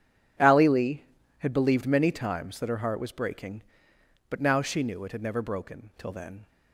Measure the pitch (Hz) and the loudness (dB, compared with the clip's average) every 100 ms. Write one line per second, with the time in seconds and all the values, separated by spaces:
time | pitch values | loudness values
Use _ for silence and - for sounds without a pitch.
0 | _ _ _ - 139 139 156 131 123 147 | _ _ _ 4 8 8 6 4 0 -4
1 | _ _ _ _ 143 127 131 127 127 143 | _ _ _ _ -2 2 4 2 2 2
2 | 160 160 110 87 92 - 117 113 113 110 | 2 -2 -6 -6 -8 -8 -6 -4 -4 -4
3 | 123 - 117 - 98 110 _ _ _ _ | -8 -6 -8 -6 -12 -12 _ _ _ _
4 | _ _ _ 127 139 135 139 170 127 90 | _ _ _ -4 0 0 0 -4 -4 -6
5 | 95 113 110 110 113 98 - 98 107 - | -8 -8 -6 -6 -4 -8 -8 -16 -18 -12
6 | - 95 87 98 104 _ _ | -12 -10 -14 -16 -20 _ _